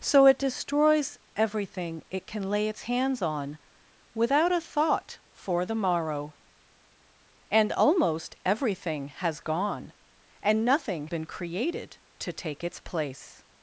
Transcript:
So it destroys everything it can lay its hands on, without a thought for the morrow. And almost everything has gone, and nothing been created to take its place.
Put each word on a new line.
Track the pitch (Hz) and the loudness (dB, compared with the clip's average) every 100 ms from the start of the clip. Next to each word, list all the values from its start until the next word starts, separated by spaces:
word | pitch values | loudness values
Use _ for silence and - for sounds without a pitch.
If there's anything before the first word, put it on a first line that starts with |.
So | - 277 | 6 8
it | 269 269 | 8 6
destroys | 277 - - 294 302 302 - - _ | 0 -4 -2 2 4 4 0 -10 _
everything | - 214 214 196 190 170 165 - | -2 0 0 -6 -6 -6 -6 -8
it | 185 | -10
can | - 214 196 | -8 -6 -2
lay | 208 214 | -2 -2
its | 214 | -4
hands | - 247 269 262 | -4 -2 0 0
on, | 170 151 143 151 _ _ _ _ _ | -2 -2 -6 -10 _ _ _ _ _
without | 220 233 285 349 | -2 2 2 2
a | 359 | 0
thought | - - 311 - - - _ | -2 0 2 0 -2 -20 _
for | - - 175 | -14 -2 -2
the | 180 | 0
morrow. | 220 196 175 160 147 147 - _ _ _ _ _ _ _ _ _ _ _ | 0 0 0 0 -4 -6 -12 _ _ _ _ _ _ _ _ _ _ _
And | 214 214 | 2 2
almost | - 226 381 190 156 - - | 4 4 4 2 0 -6 -6
everything | 175 220 254 190 175 151 139 | -2 0 0 -2 -4 -4 -6
has | - 180 156 | -4 -4 -4
gone, | - 160 202 139 - - _ _ _ - | -4 -2 -2 -4 -10 -18 _ _ _ -4
and | 202 220 | 0 2
nothing | 233 302 - 170 151 | 2 0 0 -4 -4
been | 165 160 | -6 -6
created | - 175 175 294 156 95 - _ _ | -8 -6 -4 -4 -4 -10 -18 _ _
to | - | -8
take | - 160 143 | -6 -8 -6
its | 175 - | -8 -8
place. | - 175 147 131 - - _ _ | -6 -4 -4 -6 -16 -20 _ _